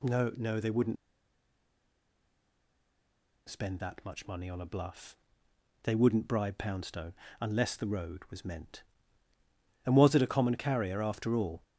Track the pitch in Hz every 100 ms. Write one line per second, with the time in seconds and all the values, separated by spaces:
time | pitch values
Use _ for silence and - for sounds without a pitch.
0 | 127 123 120 127 113 110 110 110 113 -
1 | _ _ _ _ _ _ _ _ _ _
2 | _ _ _ _ _ _ _ _ _ _
3 | _ _ _ _ - - 98 92 92 90
4 | 98 - - 90 90 90 87 95 90 -
5 | - - _ _ _ _ _ _ - 110
6 | 123 110 - 113 101 98 107 95 - 87
7 | 82 - - - 107 107 117 - 107 101
8 | 82 90 - 98 95 82 78 - - _
9 | _ _ _ _ _ _ _ _ - 135
10 | 143 143 127 139 123 120 143 131 95 98
11 | 107 101 113 117 92 82 _